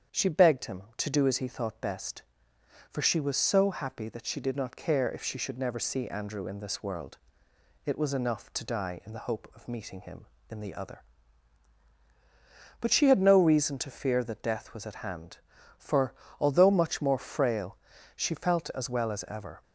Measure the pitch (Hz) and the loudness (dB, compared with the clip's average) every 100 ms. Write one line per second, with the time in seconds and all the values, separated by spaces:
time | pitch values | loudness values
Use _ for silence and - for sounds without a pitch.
0 | _ - 190 156 175 135 - 92 104 - | _ -2 0 6 6 6 -4 -10 -10 -6
1 | 147 143 135 - 127 - 113 - 110 95 | 0 2 2 2 -4 -4 -6 -4 -6 -6
2 | - - _ _ _ _ _ - - - | -10 -14 _ _ _ _ _ -20 -10 -2
3 | - 160 143 131 - 196 196 170 135 - | 0 0 0 0 2 4 4 0 -8 -6
4 | 110 117 - 135 131 135 127 - - 143 | -8 -8 -8 -4 -4 -2 -6 -4 0 2
5 | 123 - - 123 - 127 127 117 - 135 | 2 -2 -8 -6 -6 -4 -4 -2 -4 -4
6 | 123 104 104 104 95 101 101 - 101 87 | -2 -4 -4 -6 -6 -6 -8 -6 -4 -4
7 | 69 - _ _ _ _ _ _ - - | -8 -14 _ _ _ _ _ _ -6 -2
8 | 147 135 123 110 - - 120 113 92 90 | 0 0 0 -2 -6 -10 -4 -2 -2 -6
9 | - 110 - 113 - - - 120 - 92 | -10 -10 -4 -6 -6 -16 -10 -8 -8 -14
10 | - 87 95 _ _ 107 104 80 98 - | -12 -14 -16 _ _ -8 -8 -8 -10 -12
11 | - _ _ _ _ _ _ _ _ _ | -18 _ _ _ _ _ _ _ _ _
12 | _ _ _ _ _ - - - 233 - | _ _ _ _ _ -20 -20 -6 0 4
13 | 277 233 190 196 165 151 - 139 139 - | 6 8 8 8 8 4 2 -6 -8 -4
14 | 135 123 117 110 117 110 - 110 107 - | 0 0 -2 -4 -4 -4 -6 -10 -10 -8
15 | 107 87 85 - _ - - _ - 143 | -8 -8 -10 -20 _ -20 -20 _ 0 0
16 | 131 - - - 143 139 190 196 165 - | 0 -6 -20 -2 2 6 6 6 0 0
17 | 139 131 - - 131 113 95 - _ - | 0 0 -2 0 2 2 -4 -10 _ -20
18 | - - - 160 180 175 - - 127 123 | -20 -8 -6 -2 0 0 -2 -8 -4 -2
19 | 113 104 - 107 101 80 _ | -2 -4 -6 -10 -10 -14 _